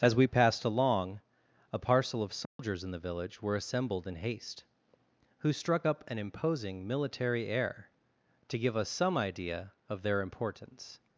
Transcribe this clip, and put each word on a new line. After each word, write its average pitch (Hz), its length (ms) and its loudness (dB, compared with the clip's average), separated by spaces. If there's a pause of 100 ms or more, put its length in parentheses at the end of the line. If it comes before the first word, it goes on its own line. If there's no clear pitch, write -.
As 123 140 6
we 131 100 8
passed 120 400 4
along, 107 540 0 (520)
a 110 60 -4
parcel 127 460 2
of 101 100 -4
soldiers 98 500 -6
in 92 60 -6
the 87 160 -6
village 87 340 -4
were 104 160 0
assembled 104 520 -2
in 90 80 -6
haste, 107 480 -8 (760)
who 151 140 2
struck 165 340 0
up 151 220 0
an 113 100 -4
imposing 104 680 -2
military 123 640 0
air, 110 400 -2 (580)
to 127 100 -4
give 113 200 2
us 104 100 2
some 180 300 0
idea 92 560 -2 (160)
of 98 140 -6
their 101 180 2
importance. - 800 -8 (160)